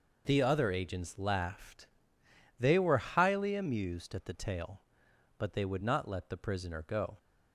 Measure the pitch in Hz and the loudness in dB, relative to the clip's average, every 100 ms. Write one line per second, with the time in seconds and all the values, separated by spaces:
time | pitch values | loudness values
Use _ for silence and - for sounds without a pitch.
0 | _ _ - 139 131 151 113 92 92 92 | _ _ 0 4 4 4 2 0 -2 -6
1 | 87 - 98 98 87 95 - - - _ | -6 -4 0 0 0 -6 -18 -20 -20 _
2 | _ _ _ - - _ 123 185 180 135 | _ _ _ -20 -20 _ 4 4 6 4
3 | - - 185 196 101 101 139 113 92 87 | 4 2 4 2 0 -2 0 0 -2 -4
4 | - 95 - 87 - 90 85 98 _ _ | -6 -8 -8 -6 -4 -4 -6 -12 _ _
5 | _ _ _ _ 104 - 95 95 104 139 | _ _ _ _ -4 -2 -2 -2 0 -2
6 | - 95 - 92 - 95 87 80 76 107 | -2 -6 -6 -8 -4 -4 -4 -8 -4 -2
7 | 95 110 _ _ _ | -2 -6 _ _ _